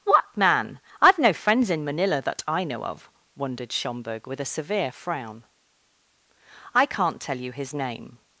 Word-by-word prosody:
"What 410 Hz, -, +6 dB
man? -, -, +3 dB, 0.2 s
I've 380 Hz, -2 st, +9 dB
no 230 Hz, -9 st, +6 dB
friends 220 Hz, +5 st, +2 dB
in 160 Hz, -4 st, -1 dB
Manila 150 Hz, +1 st, 0 dB
that -, -, -4 dB
I 160 Hz, +4 st, 0 dB
know 125 Hz, -10 st, -6 dB
of," -, -, -9 dB, 0.3 s
wondered 125 Hz, -4 st, -7 dB
Schomberg 115 Hz, -3 st, -5 dB
with 135 Hz, +2 st, -9 dB
a 140 Hz, -, -4 dB
severe 165 Hz, +2 st, -2 dB
frown. 120 Hz, -8 st, -8 dB, 1.3 s
"I -, -, +7 dB
can't -, -, -1 dB
tell 135 Hz, -, -5 dB
you 125 Hz, 0 st, -8 dB
his 135 Hz, +1 st, -8 dB
name. 125 Hz, -3 st, -7 dB
140 Hz, 165 wpm, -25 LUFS, 125-175 Hz, 1.3 s, I've